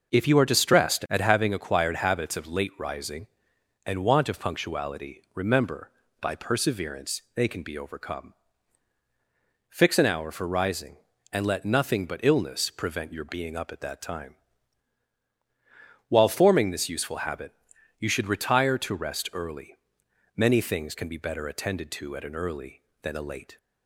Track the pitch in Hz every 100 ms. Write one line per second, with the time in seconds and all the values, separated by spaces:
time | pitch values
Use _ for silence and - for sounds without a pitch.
0 | _ 123 143 147 135 123 - 175 - -
1 | - 101 104 107 107 98 - 92 82 82
2 | 95 92 78 87 80 87 101 - 73 73
3 | 71 76 107 _ _ _ _ _ - 95
4 | 98 143 123 98 92 78 90 76 71 71
5 | 71 - _ - 98 131 101 76 - _
6 | _ _ - 78 - 117 160 107 76 67
7 | 69 - _ - 120 95 78 73 71 71
8 | - 71 78 _ _ _ _ _ _ _
9 | _ _ _ _ _ _ _ - 175 -
10 | 127 82 80 - 90 90 95 87 71 -
11 | _ _ _ 101 101 95 101 127 139 110
12 | 85 85 127 151 73 - - - 92 82
13 | 80 80 73 87 82 82 82 - 69 67
14 | - 82 65 _ _ _ _ _ _ _
15 | _ _ _ _ _ _ _ - - -
16 | _ 117 110 - 190 180 101 87 - 82
17 | - 73 78 71 71 _ _ _ _ _
18 | 113 - 101 101 - 127 135 131 - 95
19 | 78 - - 90 85 73 69 _ _ _
20 | _ _ _ - 117 120 - 90 76 -
21 | 82 80 82 78 76 - 101 92 76 -
22 | 73 69 73 78 87 73 65 - _ _
23 | 76 76 73 67 - - _ _